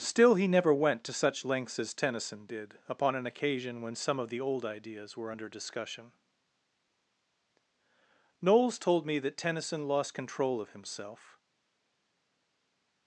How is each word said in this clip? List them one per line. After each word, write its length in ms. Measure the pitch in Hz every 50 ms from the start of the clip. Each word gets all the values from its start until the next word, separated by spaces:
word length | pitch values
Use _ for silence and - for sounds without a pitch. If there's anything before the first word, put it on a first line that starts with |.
Still 320 | - - - 233 233 247 220
he 140 | 180 196
never 260 | 185 180 180 180 165 143
went 300 | 139 156 151 123 117 -
to 100 | - -
such 320 | - - 139 131 - -
lengths 320 | 131 135 131 127 117 -
as 160 | - 113 110 -
Tennyson 540 | - 151 139 120 110 - - 110 104 104
did 320 | 101 120 110 107 104 - - _ -
upon 240 | 127 - 139 135 131
an 140 | 131 123
occasion 560 | 123 - - 147 143 139 127 123 123 120 117 117
when 100 | 113 117
some 260 | - - - 143 135
of 100 | 120 107
the 120 | 117 120
old 240 | 135 135 135 127 113
ideas 500 | 110 107 107 110 113 110 104 104 104 -
were 160 | 120 113 110
under 200 | 113 110 110 104
discussion. 600 | 113 107 - - - 120 110 - - - 113 120 _ _ _ _ _ _ _ _ _ _ _ _ _ _ _ _ _ _ _ _ _ _ _ _ _ _ _ _ _ _ _ _ _ _ _ _ _ _ _ _ _ _ _ _ _ _
Knowles 380 | 170 180 208 233 254 240 - -
told 280 | - 180 175 170 147
me 120 | 151 151 143
that 180 | 131 143 151
Tennyson 520 | - - 170 165 160 151 - 170 156 147 139
lost 260 | 139 143 139 - -
control 480 | - 131 117 - - 139 131 127 113
of 80 | 104 -
himself. 680 | - 107 95 - - - 101 104 113 - - - - _ _ _ _ _ _ _ _ _ _ _ _ _ _ _ _ _ _ _ _ _ _ _ _ _ _ _ _ _ _ _ _ _ _